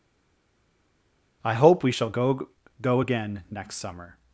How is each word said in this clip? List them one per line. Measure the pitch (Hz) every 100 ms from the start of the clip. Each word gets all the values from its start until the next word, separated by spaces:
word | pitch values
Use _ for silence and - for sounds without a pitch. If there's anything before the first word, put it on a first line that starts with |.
| _ _ _ _ _ _ _ _ _ _ _ _ _ _
I | 113
hope | 113 151 180
we | 131
shall | 123 113
go | 110 127 131 - _ _ _
go | 127 123
again | 123 120 107 101 87
next | 101 98 -
summer. | 101 87 87 - _